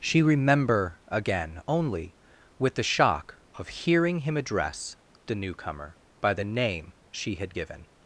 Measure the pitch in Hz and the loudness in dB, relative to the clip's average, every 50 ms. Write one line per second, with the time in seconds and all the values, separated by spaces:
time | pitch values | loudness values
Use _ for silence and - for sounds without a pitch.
0 | - - - 160 156 156 151 143 135 135 143 143 139 120 117 104 95 87 85 - | -4 2 4 4 6 6 4 4 4 4 4 4 4 4 4 2 2 0 -4 -12
1 | _ - - 110 101 - 98 90 82 80 80 80 - - 147 170 165 139 101 82 | _ -4 -4 -2 0 0 -2 -2 -2 -6 -10 -10 -4 -2 0 0 0 0 -2 -4
2 | 82 87 _ _ _ _ - _ - _ _ _ 127 127 - - 113 - - - | -6 -10 _ _ _ _ -20 _ -20 _ _ _ -2 0 0 0 -2 -2 2 4
3 | 147 120 85 73 - - - - _ _ _ - 92 - - - - 170 170 170 | 4 4 4 0 -6 -14 -20 -20 _ _ _ -14 -12 -12 -12 -6 2 4 4 4
4 | 170 175 175 170 135 156 151 147 131 - 107 92 76 76 - - - - - _ | 4 2 0 -2 -2 -2 -2 -2 -2 -2 -2 -2 -2 -2 -4 -10 -14 -14 -14 _
5 | _ _ _ _ _ - 117 101 98 95 82 - - 90 78 73 73 76 - _ | _ _ _ _ _ -6 -4 -4 -4 -6 -8 -8 -8 -10 -8 -8 -12 -14 -16 _
6 | _ _ _ _ - 104 101 98 101 101 110 120 123 113 92 80 - - - _ | _ _ _ _ 2 2 2 2 -2 -4 -2 -2 0 -2 -2 -4 -10 -14 -20 _
7 | _ _ - - - 117 98 80 95 95 - 87 80 - 73 71 78 _ _ _ | _ _ -12 -8 -6 -6 -6 -6 -8 -8 -6 -8 -8 -8 -10 -18 -18 _ _ _
8 | _ | _